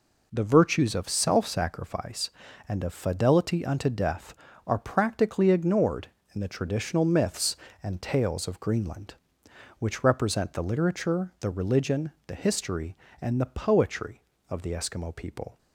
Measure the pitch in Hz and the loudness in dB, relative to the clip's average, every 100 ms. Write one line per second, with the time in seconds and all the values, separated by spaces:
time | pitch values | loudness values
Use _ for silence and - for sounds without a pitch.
0 | _ _ _ 117 107 143 170 - 117 101 | _ _ _ -4 6 6 8 4 2 0
1 | - - - 208 - - 87 - - - | -2 0 4 4 2 -2 -2 -4 -8 -8
2 | - - - - - - - 101 90 - | -8 -8 -8 -10 -20 -20 -6 -4 -4 -2
3 | 95 92 117 165 175 175 151 139 139 107 | -4 2 4 4 4 -4 -2 0 0 0
4 | 90 80 - - - - - 120 - - | -2 -2 -12 -20 -20 -14 -2 -2 0 0
5 | 220 - 214 - 190 185 170 208 127 65 | 0 2 0 4 4 4 2 2 0 -2
6 | - _ _ 104 98 - 85 104 - 165 | -10 _ _ -6 -6 -6 -2 -2 0 0
7 | 165 170 107 - - - - - 110 92 | 2 2 2 -2 -6 -6 -16 -12 -8 -8
8 | - 139 107 82 - 90 - 113 92 85 | -2 0 0 -2 -6 -6 -2 -2 -2 -8
9 | - - _ _ _ - - _ 110 - | -14 -20 _ _ _ -20 -20 _ -6 2
10 | 131 127 110 104 87 - 87 123 175 180 | 2 2 -2 -2 -4 -4 -4 0 0 -2
11 | - 175 185 _ 104 92 92 131 135 139 | -2 -2 -4 _ -6 -2 2 2 2 -2
12 | 156 _ - 95 202 - - 87 80 - | -4 _ -14 -2 -2 -2 -4 -4 -4 -10
13 | - - 120 123 127 - - 208 117 - | -20 -8 -4 -2 -2 -2 4 4 4 -2
14 | - - _ _ _ 95 87 85 - 87 | -10 -12 _ _ _ -8 -4 -6 -6 -6
15 | 82 - - - - - _ | -8 -8 -12 -10 -12 -16 _